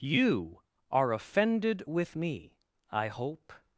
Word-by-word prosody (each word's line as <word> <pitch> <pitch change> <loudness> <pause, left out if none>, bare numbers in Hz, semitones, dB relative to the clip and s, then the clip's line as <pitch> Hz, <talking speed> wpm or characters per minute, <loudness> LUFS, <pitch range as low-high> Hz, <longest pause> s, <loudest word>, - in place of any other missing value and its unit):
"You 135 - +2 0.3
are 130 -3 +3
offended 215 - +2
with 170 +3 -2
me 160 -3 -5 0.3
I 110 0 -1
hope?" 140 +8 -8
155 Hz, 110 wpm, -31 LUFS, 120-200 Hz, 0.3 s, are